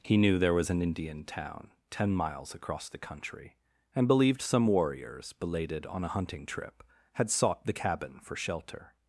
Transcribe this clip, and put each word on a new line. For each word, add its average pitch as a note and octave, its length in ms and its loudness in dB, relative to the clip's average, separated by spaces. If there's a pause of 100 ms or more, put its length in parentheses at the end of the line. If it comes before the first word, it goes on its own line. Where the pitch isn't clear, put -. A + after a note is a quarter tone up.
He G#2+ 140 4
knew G2+ 220 6
there F2+ 140 6
was E2+ 160 4
an F2 120 2
Indian D#2+ 420 -4
town - 480 -10 (180)
ten G#2 220 0
miles D#2 440 -2
across - 340 -8
the - 80 -14
country, - 600 -14 (360)
and B2+ 140 2
believed C3 340 6
some A#2 280 4
warriors, C2+ 680 0
belated D#2+ 540 -4
on F#2 160 -6
a E2 100 -4
hunting E2 320 -4
trip, - 380 -10 (300)
had A#2 180 0
sought - 360 0
the A2 80 -2
cabin C#2+ 500 -4
for - 140 -12
shelter. - 600 -8 (140)